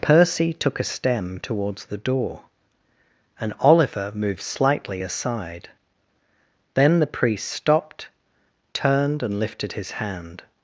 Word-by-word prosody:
Percy 165 +1 +5
took 145 -4 -2
a - - +1
stem 100 -8 -2
towards 100 -1 -5
the 105 - -8
door, 130 +4 -3 0.9
and 110 -1 -4
Oliver 135 -10 +5
moved 100 -2 -3
slightly 135 -9 0
aside. 95 -2 -5 1.0
Then 145 +6 +6
the 155 - +3
priest 115 -8 -1
stopped, 155 0 0 0.6
turned 140 +1 +1
and 100 -4 -2
lifted 110 - -4
his - - -7
hand. 90 -4 -7
120 Hz, 120 wpm, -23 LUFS, 100-145 Hz, 1.0 s, Then